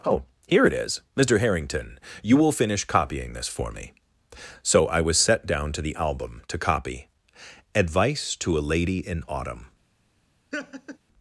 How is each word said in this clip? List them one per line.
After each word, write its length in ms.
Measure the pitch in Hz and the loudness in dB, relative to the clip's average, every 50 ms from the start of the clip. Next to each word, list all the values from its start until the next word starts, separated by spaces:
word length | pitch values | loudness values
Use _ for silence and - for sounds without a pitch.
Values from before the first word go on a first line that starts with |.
| - | 2
Oh! 200 | 320 208 - - _ _ _ _ | 0 0 0 -2 _ _ _ _
here 180 | - - - 269 | 2 4 6 6
it 80 | - 69 | 6 4
is. 280 | 62 55 55 - - _ _ _ | 2 -2 -4 -6 -8 _ _ _
Mister 220 | 131 135 131 120 | 2 4 4 4
Harrington, 600 | 98 123 113 95 82 73 67 - 65 58 57 - - - - - - - | 4 4 2 2 0 -2 -4 -6 -6 -6 -8 -16 -18 -20 -20 -18 -8 4
you 120 | 104 127 | 4 6
will 160 | 147 156 156 | 6 6 4
finish 320 | 147 - 127 107 104 104 - | 4 2 0 0 0 -2 -2
copying 500 | - - 95 73 65 76 67 62 60 57 | 2 2 2 2 2 -4 -6 -6 -8 -8
this 140 | 58 58 | -8 -8
for 240 | - - - 62 57 | -8 -6 -6 -6 -6
me." 220 | 53 50 - - _ _ _ _ _ _ _ _ - - - - - - _ | -8 -12 -16 -16 _ _ _ _ _ _ _ _ -20 -20 -20 -20 -20 -6 _
So 240 | - - 85 82 | 4 4 4 4
I 120 | - 80 85 | 4 2 0
was 200 | 82 82 82 - | 0 2 2 2
set 260 | - - 113 - - | 4 4 2 2 0
down 260 | - 85 73 73 76 71 | -4 -4 -4 -4 -4 -6
to 80 | 76 | -6
the 140 | 76 78 - | -6 -6 -4
album 460 | - 82 76 71 64 65 60 57 57 _ | -2 -4 -4 -2 -4 -8 -10 -12 -18 _
to 100 | - - | -10 -10
copy 520 | 78 - - 80 69 64 67 64 62 - _ _ _ _ _ _ - - - - - _ _ _ | -4 -2 0 -2 -2 -2 -8 -12 -12 -16 _ _ _ _ _ _ -20 -20 -20 -20 -20 _ _ _
Advice 640 | 107 95 82 78 92 104 135 151 - - - - | 0 0 2 2 2 2 2 0 -4 -6 -8 -8
to 200 | _ - 95 82 | _ -2 0 0
a 60 | 76 73 | 0 0
Lady 420 | 73 80 85 85 85 92 90 - | 0 0 0 0 0 -2 -4 -4
in 180 | - 87 80 69 | -6 -6 -6 -6
Autumn. 420 | - 76 67 65 65 60 57 55 - _ _ _ _ _ _ _ _ _ _ _ _ _ _ _ _ - 294 277 - - 262 _ - 277 _ _ _ _ _ | -6 -8 -8 -6 -8 -10 -12 -16 -20 _ _ _ _ _ _ _ _ _ _ _ _ _ _ _ _ -12 -12 -10 -12 -18 -20 _ -18 -20 _ _ _ _ _